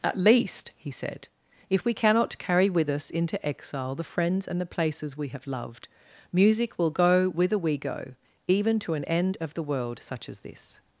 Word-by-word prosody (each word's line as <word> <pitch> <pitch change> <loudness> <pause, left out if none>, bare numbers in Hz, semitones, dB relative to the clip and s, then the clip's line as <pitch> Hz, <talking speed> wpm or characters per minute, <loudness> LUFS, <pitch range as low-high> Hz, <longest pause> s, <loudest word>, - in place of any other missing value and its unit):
"At - - 0
least," 225 +6 +4
he - - -10
said, - - -8 0.4
"if 190 +2 +1
we 235 - +2
cannot 220 +1 +3
carry 185 +2 +3
with 165 -5 +1
us 145 0 -2
into 165 0 -2
exile 135 -2 -4
the 165 - -5
friends 175 +4 -1
and 175 - -3
the 180 - -2
places 155 -4 -3
we 150 -1 -4
have 130 -1 -11
loved, 120 -3 -8 0.5
music 215 +5 +4
will 170 -2 +3
go 180 +3 +4
whither 180 +4 +1
we 160 -6 0
go, 135 -1 -7 0.3
even 205 +4 +3
to 165 -6 -3
an 145 -2 -4
end 180 +3 0
of 160 -2 -6
the 165 - -4
world 125 -5 -3
such - - -7
as - - -11
this. - - -15
170 Hz, 195 wpm, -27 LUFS, 145-190 Hz, 0.5 s, least